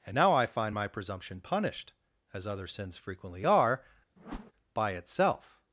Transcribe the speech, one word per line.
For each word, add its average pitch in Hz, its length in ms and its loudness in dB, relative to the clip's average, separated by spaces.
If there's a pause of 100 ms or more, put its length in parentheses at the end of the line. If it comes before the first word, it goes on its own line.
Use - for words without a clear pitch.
And 98 120 -2
now 175 180 6
I 127 140 6
find 107 280 -2
my 104 140 0
presumption 95 540 -8
punished - 520 -2 (400)
as 95 120 -8
other 98 220 -4
sins 95 300 -8
frequently 92 500 -8
are, 135 400 4 (880)
by 107 180 0
itself! - 720 -2 (120)